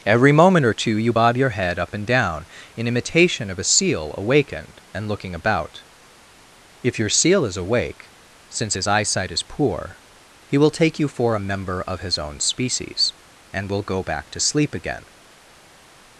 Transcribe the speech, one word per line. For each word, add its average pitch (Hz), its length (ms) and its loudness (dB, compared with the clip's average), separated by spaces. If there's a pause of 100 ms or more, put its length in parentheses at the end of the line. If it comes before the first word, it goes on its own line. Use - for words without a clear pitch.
Every 120 260 6
moment 165 340 6
or 107 80 4
two 107 240 0
you 113 160 0
bob 117 260 2
your 135 140 2
head 92 260 -2
up 87 160 -4
and 104 140 -6
down 110 400 0 (300)
in 117 100 -4
imitation 120 640 0
of 92 80 -6
a 92 60 -6
seal 95 520 0
awakened 101 640 0 (140)
and 104 140 -6
looking 101 260 -6
about. 85 500 -4 (960)
If 123 160 -2
your 107 100 -2
seal 170 380 2
is 92 100 -6
awake, 95 560 -4 (380)
since 107 240 -4
his 95 160 -2
eyesight 101 440 0
is 82 100 -4
poor 92 580 -4 (460)
he 143 120 0
will 151 120 6
take 160 280 0
you 147 100 0
for 117 260 0
a 104 60 -2
member 98 420 -4
of 92 200 -6
his 90 160 -4
own 76 200 -8
species - 760 -2 (400)
and 98 180 -6
will 101 120 0
go 95 200 -2
back 78 280 -6
to - 80 -12
sleep 147 360 0
again. 73 320 -8 (1120)